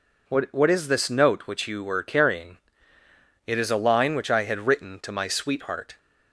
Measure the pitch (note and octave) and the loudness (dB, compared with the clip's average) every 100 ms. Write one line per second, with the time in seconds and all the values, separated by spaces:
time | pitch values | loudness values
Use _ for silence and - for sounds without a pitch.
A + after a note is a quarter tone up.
0 | _ _ _ C3+ C3+ C#3 D#3 F3+ C#3+ C3+ | _ _ _ -2 0 2 4 2 2 0
1 | - B2 C#3+ G2 - G2+ - G#2+ G2 F#2+ | 0 4 4 4 -6 -6 -6 -6 -4 -4
2 | - D3 D3 F2 E2+ F2 _ _ _ _ | 0 2 2 0 -8 -20 _ _ _ _
3 | _ _ _ _ - A#2 A2+ A2 A2+ A#2 | _ _ _ _ -4 -2 0 2 4 4
4 | C#3 D3+ - A#2 G#2+ G#2 G#2+ C#3 G2 G2 | 4 0 0 0 0 -4 0 -2 -2 -14
5 | - G2+ F#2+ - - C#3 - F2 - - | -8 -6 -4 -4 -2 -4 -4 -10 -10 -20
6 | _ _ _ | _ _ _